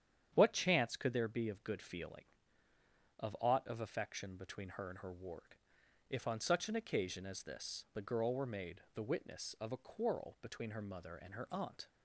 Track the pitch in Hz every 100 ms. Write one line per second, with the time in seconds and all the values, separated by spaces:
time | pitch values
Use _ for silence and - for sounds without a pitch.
0 | _ _ _ - 151 - 185 165 117 -
1 | 131 120 113 117 110 101 - 98 - 87
2 | 78 - - _ _ _ _ _ _ _
3 | _ - 107 - 120 131 - 117 110 -
4 | 104 - 98 92 95 - 95 - 95 92
5 | 95 90 92 82 - - _ _ - _
6 | _ 127 - 110 - 175 - 220 - 123
7 | 92 92 95 92 - 62 - - - 110
8 | 101 117 117 127 135 101 87 - - -
9 | 110 165 - - - - 113 131 - -
10 | 226 160 - - 113 - 117 107 101 92
11 | 85 85 95 101 - 196 139 - - _